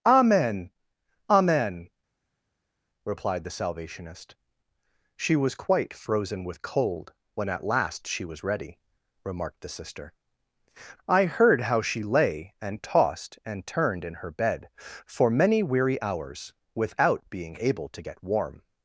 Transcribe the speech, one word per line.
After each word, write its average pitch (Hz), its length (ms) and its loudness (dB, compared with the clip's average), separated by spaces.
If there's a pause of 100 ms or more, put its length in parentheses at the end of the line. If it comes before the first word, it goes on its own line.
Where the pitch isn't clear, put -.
Amen! 185 640 6 (580)
Amen!" 143 600 4 (1120)
replied 95 400 -4
the 92 60 -10
Salvationist." 85 840 -8 (840)
She - 180 2
was 135 180 2
quite - 380 -2
frozen 101 520 -4
with 87 180 -10
cold 101 500 -2 (220)
when 101 160 -4
at 90 120 -4
last 104 460 -2
she - 160 -6
was 80 180 -10
ready," 92 380 -4 (420)
remarked 87 380 -6
the - 80 -12
Sister." - 460 -14 (920)
I 185 180 4
heard 175 340 4
how 117 220 2
she 110 200 -4
lay 101 600 0
and 104 200 -8
tossed - 640 0
and 101 220 -8
turned 101 400 -2
in 85 80 -8
her 85 180 -10
bed, 101 460 -4
for - 520 0
many 202 320 4
weary 131 380 2
hours, 80 540 -6 (200)
without 120 540 2
being 82 320 -8
able 110 300 -2
to - 120 -14
get - 220 -12
warm. 92 400 -2 (240)